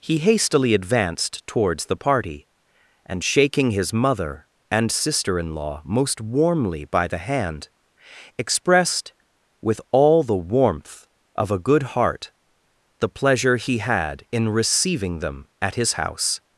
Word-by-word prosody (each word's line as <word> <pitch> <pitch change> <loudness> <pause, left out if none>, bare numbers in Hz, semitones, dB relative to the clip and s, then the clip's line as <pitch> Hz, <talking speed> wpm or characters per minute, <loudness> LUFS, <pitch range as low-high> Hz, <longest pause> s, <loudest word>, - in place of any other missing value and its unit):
He 160 - -1
hastily 155 - +3
advanced 95 -2 -1
towards - - -1
the - - -2
party, 105 - -2 0.6
and 90 -3 -8
shaking 140 -2 +3
his 100 -2 -2
mother 100 - -1 0.2
and 110 +1 +1
sister 140 -11 +1
in 80 -2 -5
law 75 0 -8
most 130 +3 -1
warmly 120 - 0
by 85 +3 0
the 90 - -5
hand, 90 - -5 0.7
expressed, 180 -1 +2 0.5
with 110 0 -2
all 150 +5 +6
the 110 -7 -1
warmth 105 - -1 0.3
of 105 -2 -2
a 100 - 0
good 140 - +3
heart, 125 - -2 0.7
the - - 0
pleasure 130 -2 +2
he 120 +1 -2
had 95 - -2
in 115 -2 -1
receiving 110 - +1
them 70 +1 -8
at 100 0 -2
his 120 -2 +2
house. - - -1
110 Hz, 140 wpm, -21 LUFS, 90-135 Hz, 0.7 s, all